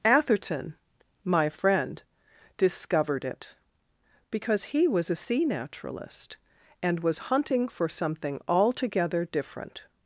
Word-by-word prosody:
Atherton 220 - +3 0.5
my 170 -5 +3
friend 195 +5 +1 0.6
discovered 155 -7 +1
it, 130 - -8 0.8
because 215 -2 0
he 315 +4 +3
was 175 - +1
a 175 - +1
sea 240 - 0
naturalist, - - -6 0.4
and 175 -1 0
was 165 -1 -1
hunting 260 -2 +2
for 170 -8 -2
something 155 -3 -3
altogether 185 -3 +2
different. 155 -5 -6
180 Hz, 105 wpm, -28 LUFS, 160-230 Hz, 0.8 s, Atherton